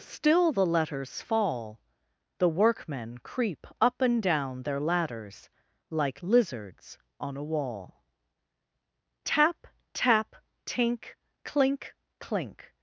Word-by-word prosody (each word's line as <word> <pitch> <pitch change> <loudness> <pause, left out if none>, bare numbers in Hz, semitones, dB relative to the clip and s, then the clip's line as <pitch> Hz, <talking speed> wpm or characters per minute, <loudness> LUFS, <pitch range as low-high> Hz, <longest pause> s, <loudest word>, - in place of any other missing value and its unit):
Still 330 +2 +3
the 195 -9 +3
letters 155 -6 -1
fall, 125 - -1 0.6
The 180 - +5
workmen 155 - 0
creep 215 - -4
up 245 +1 +4
and 240 -3 +3
down 140 -8 0
their 140 0 -2
ladders 145 - -3 0.4
like 150 0 -2
lizards 170 - 0 0.2
on 140 - -6
a 140 - -6
wall. 130 - -5 1.2
Tap! 305 +3 +3 0.3
Tap! 220 -3 +3 0.3
Tink! 240 -1 -1 0.3
Clink! 275 -1 0 0.3
Clink! - - -6
170 Hz, 105 wpm, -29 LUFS, -, 1.2 s, The